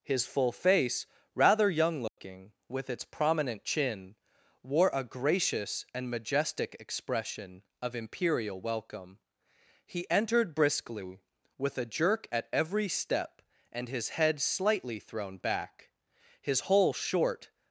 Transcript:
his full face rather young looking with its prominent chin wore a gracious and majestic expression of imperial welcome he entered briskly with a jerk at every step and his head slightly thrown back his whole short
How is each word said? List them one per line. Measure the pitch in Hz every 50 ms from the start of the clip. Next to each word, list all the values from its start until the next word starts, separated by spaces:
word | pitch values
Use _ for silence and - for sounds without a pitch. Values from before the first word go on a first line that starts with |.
| _
his | - 135 127 -
full | - - 139 131 123
face | - - - 180 196 180 131 117 - - - _ _ _ _ _ _
rather | 170 175 185 214 202 214 202
young | 170 151 156 170 165 143
looking | 120 110 _ _ - 95 92 92 95 104 _ _ _
with | _ 127 131 117 -
its | 123 - -
prominent | _ - - 156 156 165 160 147 131 113 101 _
chin | - - 156 143 127 110 98 95 95 98 _ _ _ _ _ _ _ _ _ -
wore | 131 139 156 180 185 -
a | 135 127
gracious | 117 - 127 123 147 185 190 - - - 110 104 - - - - _ -
and | 127 127 123
majestic | 120 117 110 - 139 143 156 - - - 120 - - -
expression | 107 - - - _ - 127 113 110 - - - 101 92 92 92 _ _ _ _
of | - 123 117
imperial | 120 113 107 - - 180 170 156 127 110 104 95 95
welcome | 95 113 113 110 - - - 101 92 92 98 _ _ _ _ _ _ _ _ _ _ _ _ _ _
he | _ - 175 180 -
entered | 165 196 226 214 226 240 226 175 143
briskly | - 151 143 - - _ - 117 104 95 92 92 98 _ _ _ _ _ _ _
with | - 131 139 -
a | 131 120
jerk | 113 - - 156 185 214 214 - -
at | 123 117 - _ -
every | 135 160 160 185 214 214
step | 185 - - - - 135 107 90 - _ - _ _ _ _ _ _
and | - 120 123
his | 117 131 120 110 -
head | - - 160 156 156 143
slightly | - - - - 185 208 220 202 - 123 117 104
thrown | - - - 110 101 95 95
back | 92 - 113 104 92 85 - _ - - _ _ _ _ _ _ _ _ - - _
his | _ 143 135 127
whole | - - 190 202 190 151 131
short | - - - - 180 156 113 98 - - - _ _ _ _